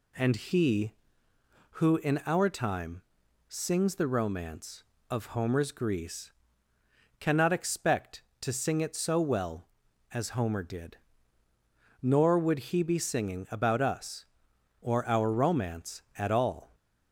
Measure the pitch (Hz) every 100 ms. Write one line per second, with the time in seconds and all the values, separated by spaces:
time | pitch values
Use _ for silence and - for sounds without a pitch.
0 | _ - 127 110 - 180 156 104 107 _
1 | _ _ _ _ _ _ _ - 160 160
2 | 151 143 147 170 196 - 113 92 85 87
3 | _ _ _ _ _ - - 175 196 -
4 | 147 127 107 95 82 78 - - _ _
5 | _ 123 - 117 117 131 139 - 117 92
6 | 82 - - _ _ _ _ _ _ _
7 | _ _ - 151 165 180 - - 175 127
8 | - - _ _ - 127 - 156 156 -
9 | - 165 156 110 87 82 - _ _ _
10 | _ 120 110 117 117 104 85 90 82 -
11 | _ _ _ _ _ _ _ _ _ _
12 | 127 139 160 175 160 147 - 175 165 170
13 | - 127 101 92 95 107 117 117 131 90
14 | - - _ _ _ _ _ _ - 120
15 | 120 113 110 110 147 160 90 85 - -
16 | _ - 101 113 123 80 - _ _ _
17 | _